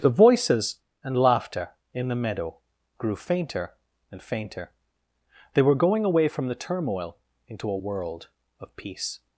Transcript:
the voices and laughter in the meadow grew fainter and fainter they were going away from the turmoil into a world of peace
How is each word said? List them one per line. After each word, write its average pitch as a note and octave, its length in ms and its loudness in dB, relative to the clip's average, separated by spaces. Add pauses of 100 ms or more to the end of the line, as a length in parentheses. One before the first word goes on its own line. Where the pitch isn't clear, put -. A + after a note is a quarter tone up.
the C#3 80 6
voices D#3+ 680 4 (260)
and C3 120 -4
laughter B2 540 2 (240)
in B2 140 -4
the B2 80 -2
meadow G2+ 420 -4 (400)
grew A2 180 -2
fainter C#3+ 600 -6 (360)
and F#2+ 80 -16
fainter G#2 520 -10 (840)
they C#3+ 80 4
were C#3 240 4
going G#3+ 200 2
away E3 220 4
from C#3 200 -4
the B2 80 -4
turmoil A2 640 -6 (280)
into A2 220 -8
a G2 80 -4
world F#2 540 -6 (320)
of - 160 -18
peace - 420 -10 (200)